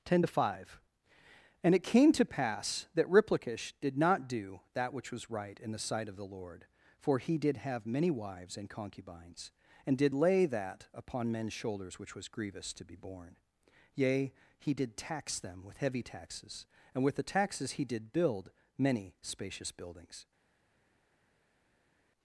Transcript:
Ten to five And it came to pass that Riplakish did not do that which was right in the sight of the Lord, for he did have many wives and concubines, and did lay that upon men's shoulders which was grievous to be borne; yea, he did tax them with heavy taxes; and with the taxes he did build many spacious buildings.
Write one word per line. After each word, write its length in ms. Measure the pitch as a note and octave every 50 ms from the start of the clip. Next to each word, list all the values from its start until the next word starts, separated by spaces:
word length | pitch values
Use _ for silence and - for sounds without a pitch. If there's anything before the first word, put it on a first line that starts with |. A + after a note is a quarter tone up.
| _
Ten 180 | - F3+ F3
to 60 | E3+
five 540 | D#3 - D3+ B2+ G#2+ F#2 F#2+ F#2 - - - _ _ _ _ _ _ _ _ _ - - - - _ _ _
And 120 | - F3 F3+
it 80 | F3+
came 300 | - - - A#3 C#4 D#4+
to 120 | - - A#3
pass 640 | - - - C3+ A2+ G#2 G#2 - - - - - _ _
that 140 | E3 D3 -
Riplakish 640 | F3 G#3+ G#3 - F#3 D3 - B2 A2+ - - - - _
did 160 | - C#3 C3+
not 320 | C3+ D#3 F3 G3 F#3 C3+ B2
do 320 | B2+ A2+ G2 G2 F#2+ F#2 _ _ _
that 180 | C3 B2+ B2+
which 180 | C#3+ B2+ - -
was 200 | C3 A2+ - -
right 280 | A2+ G#2+ G2+ G2+ G2+ -
in 120 | B2+ A2+
the 60 | A2 G#2
sight 300 | - - - A2 A2 G#2
of 80 | F#2+
the 100 | F#2+ G2+
Lord, 400 | F#2+ G2 F#2+ F#2 F2 E2 E2+ - _ _ _ _ - _ _
for 180 | - D3+ C#3
he 200 | B2 - - E3
did 200 | D3+ C#3 D3 C#3
have 280 | A2+ - C#3 B2+ A#2 G#2
many 240 | A2+ A#2 C#3 E3+ F3+
wives 460 | D3+ A#2 G#2 G2 F#2+ F2+ F2+ F#2 -
and 140 | A2 G2+ -
concubines, 840 | - A2+ G#2 G2 - - F#2+ F#2+ F2 E2 E2+ F2 E2+ - - - _ _ _ _ - - -
and 120 | D3+ C3+
did 160 | B2+ C#3+ C#3+
lay 340 | C#3 C#3 D#3 F3+ F#3+ F#3+ F#3
that 420 | D3+ A#2+ G#2+ G2 F#2 F#2 - - _ -
upon 380 | A#2+ - - - B2+ A#2 A#2
men's 220 | A2+ A2+ A2+ G#2+ -
shoulders 440 | - - A#2 G#2 G2 F#2+ F2+ -
which 160 | - G2+ - -
was 140 | G#2 F#2
grievous 460 | - - A#2+ G#2+ G2+ F#2 F#2 F2 - -
to 100 | - F#2
be 120 | - G#2+
borne; 420 | F#2 - G2 F#2+ F2+ E2+ E2+ - _ _ _ _ _ _ _ _ - _ _ _
yea, 400 | - C3+ C3 C3 C3+ C3+ B2+ _ _ _ _ _ _
he 140 | - D3+ C#3
did 240 | C#3 C3+ A#2 -
tax 420 | - - - D#3+ C#3+ - - - -
them 240 | - G2 F2+ F#2 F#2
with 140 | G2+ -
heavy 260 | - D3 C3+ B2+ B2 A2
taxes; 640 | - - F2+ F2 - - - - - - - - _ _ - - - _
and 120 | C3 C3
with 100 | C#3 C3+
the 80 | - C3+
taxes 560 | - - G3 G3+ F#3+ - - C#3 B2 - -
he 60 | C#3
did 260 | A#2+ B2 A2 A2 A2
build 400 | - E3 F3 D3+ A2 F#2+ F2+ - _ _ _ _ _
many 380 | - C3 C#3 B2+ G#2+ G2 F2+ - _
spacious 500 | - - - - G#2+ F#2+ - - F#2+ -
buildings. 540 | - - F#2 F2 E2+ E2+ E2+ _ - - - _ _ _ _ _ _ _ _ _ _ _ _ _ _ _ _ _ _ _ _ _ _ _ _ _ _ _ _ _ _ _ _ _ _ _ _ _ _ _